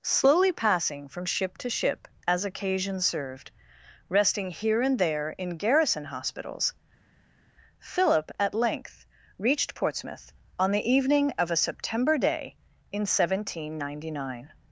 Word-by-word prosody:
Slowly 350 +8 +5
passing 170 - 0
from 180 +4 -8
ship 185 +1 -1
to 250 - -5
ship 240 - -1 0.2
as 180 +3 +2
occasion 190 -1 -2
served; 135 -6 -2 0.6
resting 200 0 +3
here 220 +6 0
and 265 0 +2
there 155 -3 0
in 180 -1 -6
garrison 285 - +3
hospitals, - - -3 1.1
Philip 160 - +2
at 200 0 +1
length 235 +2 -2 0.3
reached 255 +8 +1
Portsmouth - - -4 0.3
on 190 +1 +3
the 210 +4 +1
evening 285 +2 +4
of 175 -1 0
a 170 - 0
September 245 - +1
day 305 0 -1 0.4
in 205 0 -2
seventeen 175 -5 0
ninety 150 +1 -6
nine. 130 0 -7
195 Hz, 130 wpm, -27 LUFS, 160-245 Hz, 1.1 s, Slowly